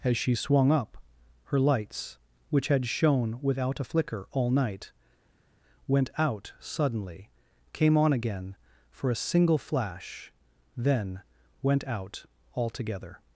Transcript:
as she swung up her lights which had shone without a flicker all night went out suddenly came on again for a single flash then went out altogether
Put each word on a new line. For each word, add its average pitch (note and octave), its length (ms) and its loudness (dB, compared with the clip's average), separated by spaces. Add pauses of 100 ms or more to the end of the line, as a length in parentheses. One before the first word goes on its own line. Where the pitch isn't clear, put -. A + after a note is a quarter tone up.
as B2 140 2
she - 160 0
swung C3+ 380 4
up C#3+ 260 -2 (480)
her C#3 140 -2
lights C3 580 -2 (320)
which C#3 200 0
had C3+ 160 2
shone B2 560 2
without C3+ 380 -2
a - 40 -4
flicker A#2 500 -2
all B2 200 0
night B2 420 0 (960)
went C3+ 300 2
out B2 420 -2
suddenly G#2 720 -4 (420)
came D#3 240 4
on D3+ 160 4
again G2+ 420 -4 (340)
for - 220 -2
a A#2+ 40 0
single E3+ 420 2
flash - 760 -6 (440)
then A2+ 460 0 (400)
went C#3 240 2
out G#2 400 -6 (300)
altogether G#2+ 640 -6 (160)